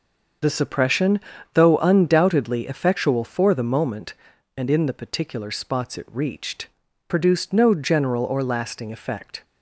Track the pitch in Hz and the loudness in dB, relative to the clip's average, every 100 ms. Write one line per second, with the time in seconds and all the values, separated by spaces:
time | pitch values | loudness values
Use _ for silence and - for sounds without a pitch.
0 | _ _ _ _ 151 - 139 - 127 - | _ _ _ _ -2 -2 -4 0 0 0
1 | 185 202 - - - - 165 160 170 196 | 0 0 -4 -20 -2 4 6 6 4 4
2 | 165 160 185 165 120 120 123 139 175 190 | 6 4 4 0 -2 -6 -6 -2 -2 0
3 | 156 120 113 - 196 143 117 135 151 107 | 0 -2 -4 0 0 2 0 -2 -2 -6
4 | - - _ _ _ - 127 151 151 - | -12 -20 _ _ _ -8 -2 0 0 -4
5 | 113 - 160 120 104 - - 131 123 - | -10 -8 -6 -8 -8 -10 -6 -6 -4 -12
6 | - 113 147 87 - - - _ _ _ | -10 -6 -6 -6 -12 -12 -16 _ _ _
7 | _ 170 180 180 - 196 240 180 135 160 | _ 0 2 2 0 2 4 2 0 0
8 | 135 120 123 135 131 120 113 - 110 110 | 0 -2 -2 -2 -2 -4 -6 -10 -12 -10
9 | - 104 - - _ _ | -8 -10 -10 -20 _ _